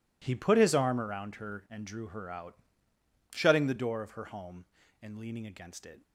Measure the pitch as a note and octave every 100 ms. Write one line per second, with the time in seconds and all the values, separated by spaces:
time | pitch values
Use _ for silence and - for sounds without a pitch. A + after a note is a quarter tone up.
0 | _ _ - B2 - A3+ G#3 D3+ B2+ B2
1 | G#2+ G2+ G#2 G2+ G#2+ G2+ - G#2+ G2+ A2
2 | A2 G#2 F2+ F2 F2 - _ _ _ _
3 | _ _ _ - E3+ D3+ C#3+ A#2+ B2 A2+
4 | G#2 - G#2+ G#2 F2+ F2+ F2 _ _ _
5 | G#2+ G#2+ A2+ A2+ G#2+ F#2+ E2+ - F2 D#2+
6 | _